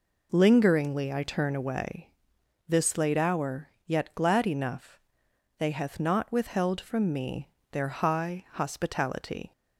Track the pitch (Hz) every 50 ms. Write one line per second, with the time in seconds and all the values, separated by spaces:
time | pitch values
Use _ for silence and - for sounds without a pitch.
0 | _ _ _ _ _ _ - 175 185 208 240 247 214 190 165 156 143 143 139 143
1 | 139 135 139 143 143 - - - 147 143 139 139 127 135 131 - - - - -
2 | - _ _ _ _ _ _ _ _ _ _ _ _ - 165 165 160 - - 165
3 | 156 151 151 151 160 175 180 165 143 135 131 135 151 _ _ _ _ - 160 156
4 | 151 - _ - 160 170 190 233 233 208 147 139 139 127 120 - - - - _
5 | _ _ _ _ _ _ _ _ _ _ _ _ 156 151 147 143 151 139 - -
6 | 156 160 180 220 - - 226 240 233 - - 196 180 180 190 185 - - - 226
7 | 208 180 143 139 131 127 123 - 143 _ _ _ _ _ - 147 139 139 139 -
8 | - 160 160 160 165 170 175 185 - - - - 156 - - - - - - -
9 | 143 127 - - - - - 50 - - _ _ _ _ _